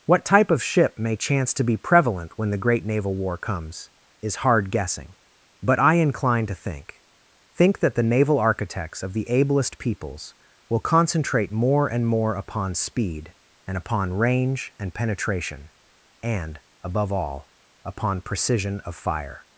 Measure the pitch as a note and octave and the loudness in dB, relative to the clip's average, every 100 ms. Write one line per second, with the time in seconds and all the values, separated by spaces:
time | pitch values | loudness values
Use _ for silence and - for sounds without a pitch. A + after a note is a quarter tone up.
0 | - F3 - G3+ G#3 D3 - - D3 - | 4 2 6 6 6 2 2 2 2 2
1 | A2+ A2 - C#3 C3 - A#2 A2 - F3 | -2 -2 0 0 0 0 0 0 4 4
2 | C3+ F#2 E2 - G#2+ G2+ A#2 A#2+ G2+ A2 | 4 -2 -8 -4 -2 0 2 0 0 -2
3 | G2 F#2+ F#2+ F2 - F#2 D#2+ - - _ | -2 -2 -2 -4 -4 -4 -6 -12 -18 _
4 | _ _ G#2+ - C3+ A2+ G2 G#2+ F#2+ - | _ _ -8 -2 4 4 4 -2 -2 -6
5 | C#2 - _ _ _ _ - B2+ C#3+ E3+ | -10 -20 _ _ _ _ 0 4 4 4
6 | D#3 - C3 A#2 G#2 F#2+ - D2 - - | 2 2 0 0 0 -4 -6 -8 -14 -20
7 | _ _ _ _ _ - F3+ G3 D3+ - | _ _ _ _ _ 2 2 4 0 2
8 | A2+ B2 C#3 C#3 A2 G#2 F#2+ F#2+ E2 - | 2 4 4 4 2 0 -4 -6 -8 -8
9 | F#2+ G#2 G#2 B2 C#3 C#3+ B2 - B2 G2+ | -6 -6 0 0 2 2 0 -4 -4 -4
10 | D2+ C#2+ - _ _ _ _ A2+ - E3 | -8 -12 -16 _ _ _ _ -2 2 2
11 | E3 D#3+ C#3 B2 F#2+ G#2+ B2 C#3+ C#3 B2 | 2 0 0 0 0 0 2 2 2 0
12 | A#2 A2+ A2 F#2+ - A2+ F#2+ F2+ - - | 0 2 0 -2 -6 -4 -4 -4 -4 -2
13 | G2 D#2 D#2 _ _ _ - F#2+ - A2 | -2 -4 -12 _ _ _ -8 -6 -2 -2
14 | F#2 F#2 A#2+ B2+ B2+ C3+ - - G2 - | 0 0 2 2 0 -4 -8 -8 -8 -4
15 | A2+ G2 - F#2+ - C#2+ C#2+ _ _ _ | -4 -2 -2 -4 -6 -12 -16 _ _ _
16 | _ _ A#2 G#2+ D#2+ D#2 _ _ F#2 G2 | _ _ -4 -4 -4 -10 _ _ -4 -2
17 | G2+ G2 D#2 C#2 - _ _ _ - - | 0 -2 -4 -8 -14 _ _ _ -12 -4
18 | G#2 F#2+ - F#2+ - A#2 G2 G2+ - E2+ | -4 -4 -4 -4 0 0 -2 -6 -8 -6
19 | - D#2 C#2+ C#2+ - | -4 -4 -8 -16 -20